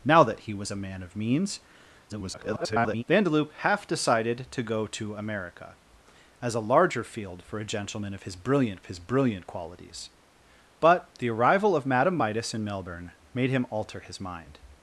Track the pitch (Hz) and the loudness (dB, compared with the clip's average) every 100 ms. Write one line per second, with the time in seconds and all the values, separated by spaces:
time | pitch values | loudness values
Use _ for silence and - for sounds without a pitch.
0 | 123 165 123 98 - 101 101 101 95 95 | 8 8 8 2 -8 -8 -6 -8 -8 -10
1 | 90 104 110 139 196 - - - - - | -10 -4 0 0 0 -6 -14 -20 -20 -20
2 | _ 104 92 - - 107 - 110 117 107 | _ -8 -8 -8 -6 -4 -2 0 0 -2
3 | 120 180 180 151 151 - 165 202 - 156 | 2 4 4 2 0 -2 0 0 -2 -2
4 | - 113 113 117 131 - 110 110 104 - | 2 2 2 -4 -6 -6 -2 -2 -2 -6
5 | 107 104 107 104 87 - 87 - _ - | -8 -6 -6 -6 -8 -14 -18 -20 _ -20
6 | - - - _ 123 113 107 139 180 127 | -20 -20 -20 _ -4 -4 2 4 4 0
7 | 107 - 98 87 - 107 104 107 101 110 | -8 -10 -10 -12 -12 -10 -6 -6 -6 -8
8 | 101 98 - 90 117 143 120 92 - 92 | -8 -8 -12 -8 0 2 2 -2 -14 -16
9 | 87 127 131 95 - 95 85 90 87 - | -2 2 2 0 -10 -12 -12 -14 -18 -16
10 | - _ _ _ _ - _ _ 160 175 | -18 _ _ _ _ -20 _ _ 6 6
11 | - - 123 113 123 190 208 160 131 127 | 2 -4 -2 4 4 6 4 2 2 4
12 | 160 170 110 107 - 113 104 98 90 85 | 4 2 0 0 -4 -4 -4 -6 -8 -10
13 | 87 - - 123 127 131 123 107 101 98 | -12 -16 -10 -2 0 0 -2 -4 -6 -12
14 | - - 95 85 69 - - - | -14 -12 -10 -10 -14 -20 -20 -20